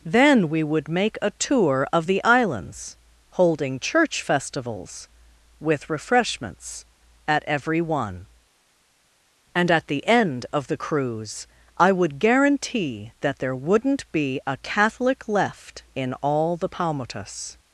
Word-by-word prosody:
Then 230 - +6
we 160 0 0
would 155 -1 -2
make 195 +6 -1
a 205 - 0
tour 150 - +1
of 165 0 +2
the 190 +2 0
islands, 225 - +2 0.3
holding 150 -7 +1
church 320 - +1
festivals, 120 - -5 0.5
with 155 -1 -2
refreshments, 155 - -2 0.4
at 150 -1 +2
every 150 +3 -1
one; 120 - -4 1.3
and 175 0 +3
at 160 -2 +3
the 145 -2 -4
end 195 - +3
of 150 -4 -2
the 155 - -3
cruise 120 -8 -5 0.3
I 175 +3 +7
would 175 -7 0
guarantee 225 - +1
that 145 -2 -2
there 130 -1 -3
wouldn't 220 - 0
be 140 -4 -1
a 135 0 -3
Catholic 235 - 0
left 200 -4 -3
in 130 -1 -4
all 155 +5 0
the 185 +2 -4
Paumotus. 155 -10 -6
160 Hz, 130 wpm, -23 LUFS, 135-205 Hz, 1.3 s, I